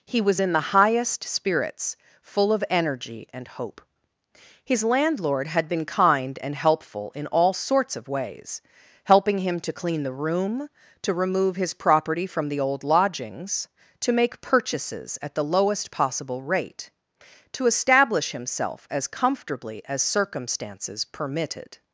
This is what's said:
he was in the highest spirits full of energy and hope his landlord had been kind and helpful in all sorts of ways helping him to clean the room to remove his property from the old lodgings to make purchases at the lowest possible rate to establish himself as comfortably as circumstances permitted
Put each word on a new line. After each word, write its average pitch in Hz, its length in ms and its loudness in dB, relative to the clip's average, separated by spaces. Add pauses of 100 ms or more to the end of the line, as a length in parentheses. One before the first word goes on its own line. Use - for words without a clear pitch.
he 240 160 0
was 196 200 2
in 190 120 2
the 156 200 0
highest 220 520 4
spirits - 720 -2 (260)
full 202 300 0
of 208 180 0
energy 139 600 -2
and 127 160 -10
hope - 340 -8 (840)
his 220 200 0
landlord 220 640 0
had 160 200 0
been 165 180 -2
kind 135 540 4
and 143 160 -6
helpful 156 580 0
in 147 140 -8
all 180 260 2
sorts - 420 -2
of 110 120 -12
ways 135 540 -6 (420)
helping 196 360 6
him 180 200 0
to 160 120 -4
clean 165 320 -2
the 135 80 -4
room 185 560 -2 (340)
to 190 120 -2
remove 185 420 0
his 185 180 -2
property 160 520 4
from 156 220 -4
the 143 120 -2
old 139 240 -2
lodgings 156 840 0 (320)
to - 120 0
make 240 300 0
purchases - 800 -2
at 143 120 -10
the 151 100 0
lowest 196 460 0
possible 131 520 -2
rate 143 480 -6 (600)
to 254 140 -2
establish 240 680 4
himself 120 580 -6
as 139 180 -4
comfortably 131 800 -4
as 139 160 -4
circumstances 117 1040 -4
permitted - 760 -8 (140)